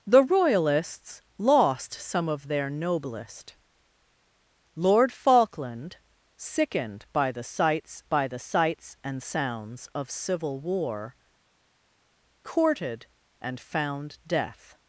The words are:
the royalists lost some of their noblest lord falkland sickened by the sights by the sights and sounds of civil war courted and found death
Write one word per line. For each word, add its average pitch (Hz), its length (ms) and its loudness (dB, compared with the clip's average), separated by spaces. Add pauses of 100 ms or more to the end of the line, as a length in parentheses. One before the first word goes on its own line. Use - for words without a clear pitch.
the 254 160 8
royalists 220 960 2 (160)
lost 208 560 2
some - 340 -2
of 143 200 -4
their 143 240 -2
noblest 147 840 -6 (1200)
lord 202 360 4
falkland 160 840 2 (380)
sickened 120 800 -4
by 139 180 0
the 120 120 -10
sights - 680 -2
by 143 180 2
the 123 120 -8
sights - 640 -2
and 135 160 -6
sounds 120 760 -6
of 143 120 -6
civil 160 520 -4
war 139 560 -6 (1300)
courted 220 600 -2 (340)
and 127 180 -8
found 147 680 -6
death - 520 -6 (120)